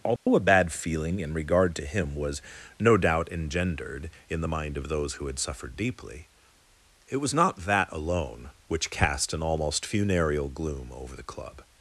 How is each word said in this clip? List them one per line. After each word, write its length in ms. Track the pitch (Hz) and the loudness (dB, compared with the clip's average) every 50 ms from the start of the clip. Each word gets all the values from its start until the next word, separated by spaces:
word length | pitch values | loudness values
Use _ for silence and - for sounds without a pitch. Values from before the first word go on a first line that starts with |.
| _ | _
Although 320 | 110 120 - _ 254 254 | 0 -2 2 _ 4 4
a 40 | 180 | 6
bad 320 | 98 90 98 95 90 85 | 6 8 6 6 6 4
feeling 480 | - - - 82 80 78 78 82 90 101 | -2 -4 -2 -2 -2 0 0 0 -2 -2
in 140 | 82 73 80 | -2 -2 -4
regard 420 | 80 80 - 87 90 92 87 80 | -4 0 4 6 6 6 4 2
to 100 | - 82 | -4 -8
him 300 | - - 104 82 71 71 | -2 -2 -2 -2 -2 -2
was 260 | 73 73 71 71 - - - - - - - - - | -4 -4 -4 -4 -6 -10 -14 -18 -18 -20 -20 -6 4
no 180 | 107 117 113 | 6 6 6
doubt 340 | 101 87 85 80 82 85 - | 8 6 4 2 2 0 -2
engendered 760 | 90 85 80 76 78 87 90 92 80 71 - - 67 69 80 80 - - - _ | -4 -6 -4 -2 -2 0 0 0 -2 -4 -6 -8 -8 -8 -10 -10 -12 -16 -10 _
in 120 | - 80 | -4 -4
the 60 | 80 | -2
mind 320 | 80 80 78 76 76 71 | -2 -2 -2 -4 -4 -6
of 100 | 71 69 | -6 -4
those 260 | 73 78 76 73 71 - | -2 -2 -2 -2 -4 -6
who 120 | - 71 | -6 -6
had 120 | 69 65 | -6 -4
suffered 380 | 65 - - 76 - - 62 64 | -6 -6 -6 -6 -10 -12 -12 -6
deeply, 540 | 73 107 123 - - - 50 - 76 80 _ _ _ _ _ _ _ _ _ _ _ _ _ _ _ _ | -4 -4 -4 -4 -6 -14 -14 -14 -16 -18 _ _ _ _ _ _ _ _ _ _ _ _ _ _ _ _
it 100 | - 135 | -6 -4
was 160 | 135 147 131 131 | -2 -2 0 4
not 240 | 156 175 180 - | 4 4 4 2
that 340 | - 80 104 101 98 92 - | -2 0 2 2 2 2 0
alone 600 | - 82 76 82 90 87 76 60 57 57 60 67 - _ _ | -4 -6 -2 0 0 0 0 -4 -8 -12 -16 -18 -18 _ _
which 220 | _ 80 - - - | _ -2 -2 -2 -4
cast 440 | - - 95 76 71 69 - - - | 0 0 2 2 2 -2 -4 -4 -2
an 80 | 78 | -2
almost 440 | 80 82 80 78 78 76 73 - - | 0 0 0 0 0 -2 -2 -4 -4
funereal 640 | - - 104 101 101 92 87 82 78 73 73 69 | -2 0 0 2 2 4 4 4 4 2 0 -2
gloom 420 | 67 67 73 80 78 71 67 64 64 62 | -4 -4 -4 -4 -4 -4 -6 -8 -12 -12
over 220 | 64 64 62 65 | -12 -12 -12 -12
the 100 | - - | -12 -12
club. 400 | - - - 58 - - - - _ _ _ | -12 -12 -12 -12 -12 -14 -18 -20 _ _ _